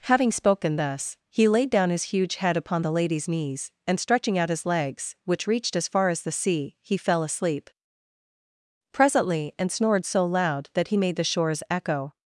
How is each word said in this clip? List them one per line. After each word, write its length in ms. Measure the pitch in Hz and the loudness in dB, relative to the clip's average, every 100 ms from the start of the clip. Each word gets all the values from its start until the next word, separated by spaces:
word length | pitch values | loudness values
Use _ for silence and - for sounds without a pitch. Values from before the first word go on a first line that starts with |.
Having 300 | - 254 247 | 4 4 4
spoken 440 | - 202 196 165 | 2 2 2 0
thus, 420 | 151 147 139 - - _ | -2 -4 -4 -10 -12 _
he 180 | - 220 | 2 4
laid 220 | 214 262 | 4 2
down 200 | 214 180 | 2 2
his 140 | 175 | 0
huge 320 | - 196 185 | -2 -2 -2
head 220 | - 185 170 | -2 0 -2
upon 240 | - 170 | -2 -2
the 100 | 160 | 0
lady's 360 | 165 170 160 160 | 0 0 -2 -2
knees, 440 | 165 147 135 - _ - | -4 -4 -6 -10 _ -4
and 120 | 185 | -4
stretching 380 | - 240 - 185 | 2 0 2 0
out 120 | 170 | 0
his 160 | 165 | -2
legs, 500 | 175 170 143 123 - - - | 0 -2 -2 -6 -12 -10 -2
which 220 | 175 - | -2 0
reached 280 | 151 - 175 | -2 0 -4
as 120 | - | -2
far 220 | 196 190 | 0 0
as 120 | 170 | 0
the 100 | 160 | -4
sea, 440 | - 202 165 139 _ | -4 -2 -2 -4 _
he 160 | - 190 | -4 -2
fell 260 | - 170 | 0 0
asleep 460 | 156 - 175 143 - _ _ _ _ _ _ _ _ _ _ _ _ | 0 -2 -2 -2 -8 _ _ _ _ _ _ _ _ _ _ _ _
presently, 600 | - 277 269 175 160 147 - | 4 4 4 0 -2 -4 -4
and 140 | 185 | -4
snored 340 | - 220 202 - | 0 2 2 2
so 200 | 196 180 | 0 2
loud 440 | 180 175 143 147 | 0 0 -2 -4
that 140 | - 170 | -4 0
he 100 | 208 | 0
made 180 | 185 175 | 0 0
the 80 | |
shores 400 | 165 - 160 156 - | -2 0 0 -2 -4
echo. 440 | 180 - 147 139 _ _ | -4 -2 -4 -4 _ _